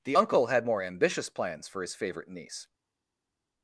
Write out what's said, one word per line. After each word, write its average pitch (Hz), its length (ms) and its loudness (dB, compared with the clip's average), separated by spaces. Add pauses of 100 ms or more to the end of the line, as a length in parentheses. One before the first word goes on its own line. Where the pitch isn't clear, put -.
The 139 140 2
uncle 180 340 6
had 120 200 2
more 107 180 0
ambitious 120 460 0
plans 85 400 -6
for 98 120 -8
his 87 140 -6
favourite 87 320 -6
niece. - 400 -16 (960)